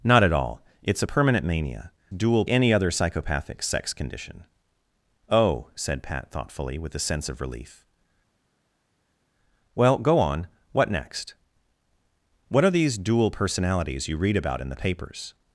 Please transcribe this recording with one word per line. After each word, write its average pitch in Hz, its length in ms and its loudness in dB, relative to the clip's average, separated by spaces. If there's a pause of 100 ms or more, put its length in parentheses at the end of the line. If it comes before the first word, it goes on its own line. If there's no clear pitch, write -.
"Not 117 200 8
at 85 100 4
all. 64 300 -2 (180)
It's - 220 0
a - 40 0
permanent 131 400 2
mania, 76 460 -4 (200)
dual 107 360 2
any 123 260 4
other 92 180 2
psychopathic 78 720 -4
sex - 320 -6
condition." - 500 -10 (840)
"Oh," 98 460 2
said - 260 -4
Pat - 300 -8
thoughtfully, 69 460 -8
with 80 180 -10
a 73 40 -4
sense 73 300 -4
of 64 120 -10
relief. 60 440 -12 (1900)
"Well, 127 220 4
go 147 220 2
on. 82 280 0 (240)
What 120 180 2
next?" - 460 -8 (1120)
"What 139 160 4
are 190 60 6
these 156 260 2
dual 107 340 2
personalities 90 760 -2
you 80 100 -4
read 98 180 2
about 71 260 -2
in 65 80 -8
the 67 60 -8
papers?" - 580 -6 (220)